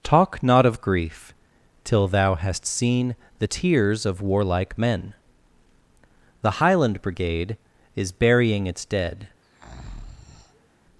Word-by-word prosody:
"Talk 165 +5 +3
not 125 0 +6
of 120 -2 +2
grief 85 -4 -3 0.5
till 100 -3 +2
thou 95 0 +2
hast 95 0 -5
seen 125 0 0 0.2
the 105 - -2
tears 110 - +1
of 100 0 -3
warlike 95 -2 -1
men!" 105 -3 -2 1.3
The - - -1
Highland 155 - +3
Brigade 90 +1 -5 0.4
is 95 -1 -4
burying 115 -1 +3
its 90 0 -7
dead. 95 0 -5
100 Hz, 110 wpm, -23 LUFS, 95-120 Hz, 1.3 s, not